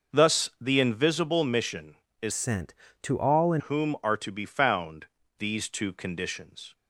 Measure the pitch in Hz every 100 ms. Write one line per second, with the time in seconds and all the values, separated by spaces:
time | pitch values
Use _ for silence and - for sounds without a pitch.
0 | _ 135 156 - - _ 120 135 127 107
1 | 156 156 156 170 143 117 - 85 76 -
2 | _ _ 110 - - 101 82 _ - _
3 | - 123 131 156 170 160 - 147 151 143
4 | 107 107 - 101 101 - 131 98 82 78
5 | - _ _ _ 104 107 - - 101 90
6 | 92 87 90 - - - - _